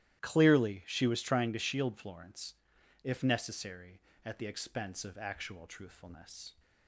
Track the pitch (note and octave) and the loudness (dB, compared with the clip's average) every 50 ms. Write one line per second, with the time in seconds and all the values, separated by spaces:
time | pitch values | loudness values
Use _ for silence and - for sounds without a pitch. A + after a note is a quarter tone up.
0 | _ _ _ _ - - - D#3+ D#3 D#3 D3+ C#3 A#2 G#2 G2 F#2 - - - - | _ _ _ _ -12 0 6 8 10 10 10 8 6 2 -2 -6 -10 -8 0 2
1 | C3 A#2+ A#2 - - - C3+ B2 A#2+ A#2 G#2+ A2 - - - C3+ C#3 B2+ G#2 - | 2 2 2 0 0 0 2 2 2 0 -2 -2 -4 -2 -2 0 -2 -2 -4 -6
2 | - G#2 F2+ E2+ E2+ F#2 - - - - - _ _ _ _ _ _ _ _ _ | -12 -14 -12 -12 -16 -16 -14 -12 -12 -12 -14 _ _ _ _ _ _ _ _ _
3 | _ C3 B2+ - - C3 A#2+ A2 - - G#2 - - G2+ F2+ F2+ F2+ F2+ F#2 - | _ -6 -4 0 2 2 2 2 0 -8 -8 -8 -10 -10 -12 -12 -16 -18 -20 -20
4 | _ _ _ _ _ A2 A2+ - A#2+ G#2 G2+ - - - _ A#2+ A2 F#2+ F#2 - | _ _ _ _ _ -12 -8 -8 -8 -8 -6 -8 -10 -6 _ -6 -6 -6 -8 -8
5 | - G2+ F2+ G2+ G#2+ G2+ F#2+ - - - G2+ E2+ E2 - - - G2 F2 - - | -10 -10 -10 -8 -8 -8 -6 -8 -10 -12 -12 -14 -16 -16 -16 -16 -16 -16 -16 -18
6 | - F2 F2 F2 E2+ - - - - - _ _ _ _ _ _ _ | -16 -16 -16 -16 -16 -18 -16 -16 -16 -18 _ _ _ _ _ _ _